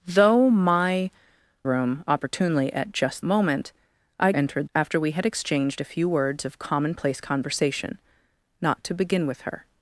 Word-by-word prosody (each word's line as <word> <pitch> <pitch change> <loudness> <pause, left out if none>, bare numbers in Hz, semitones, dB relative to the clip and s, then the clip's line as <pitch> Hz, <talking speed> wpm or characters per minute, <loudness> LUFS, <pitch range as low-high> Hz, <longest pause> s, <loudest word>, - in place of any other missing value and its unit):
Though 210 +7 +7
my 185 -2 +3 0.5
Room 130 +4 -1
opportunely 145 0 0
at 210 - -4
just 130 -5 -1
moment, 190 -6 +1 0.5
I 190 +1 +5
entered, 140 0 -1
after 155 +1 +2
we 155 -1 -1
had 185 +5 -3
exchanged 140 -11 -1
a 140 - -4
few 165 +5 -2
words 140 -4 -1
of 135 +2 -8
commonplace 145 -2 -2
conversation, 140 +1 -2 0.6
not - - 0
to 185 - -5
begin 180 -3 0
with 130 - -6
her. - - -9
155 Hz, 145 wpm, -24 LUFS, 140-185 Hz, 0.6 s, Though